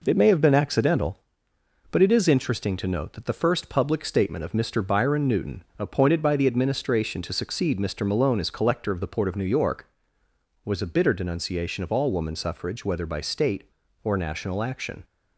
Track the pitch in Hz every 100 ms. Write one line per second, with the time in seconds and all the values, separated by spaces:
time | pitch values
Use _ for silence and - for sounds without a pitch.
0 | - 165 208 175 147 139 147 - 131 151
1 | 78 - _ _ _ _ _ _ - 170
2 | 190 233 165 135 - 113 104 92 92 87
3 | 80 - - - 165 175 - 139 131 156
4 | - 127 101 85 80 110 113 113 98 101
5 | 131 147 143 104 69 64 - - 104 -
6 | 135 165 151 147 135 120 131 135 - 113
7 | 110 - - - - - 170 98 98 -
8 | 101 104 135 110 82 - 110 117 - 90
9 | 90 - 95 95 92 135 98 67 - _
10 | _ _ _ _ _ _ - 95 92 160
11 | 175 95 87 85 - 90 85 - 90 127
12 | 143 90 80 80 - - 87 117 98 85
13 | 80 78 - - 147 98 _ _ _ _
14 | 110 98 80 78 98 95 117 131 - -
15 | - _ _